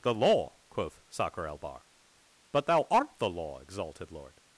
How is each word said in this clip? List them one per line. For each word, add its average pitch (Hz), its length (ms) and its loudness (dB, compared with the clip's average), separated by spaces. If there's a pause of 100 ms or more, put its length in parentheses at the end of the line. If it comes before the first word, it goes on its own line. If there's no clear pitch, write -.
"The 123 120 2
law?" 117 440 2 (120)
quoth - 400 -6
Sakr 85 360 -4
el 76 120 -8
Bahr. 69 300 -12 (640)
"But 143 160 0
thou 165 220 4
art 262 300 2
the 107 100 0
law, 80 300 -6
exalted 82 520 -10
lord." 71 300 -16 (160)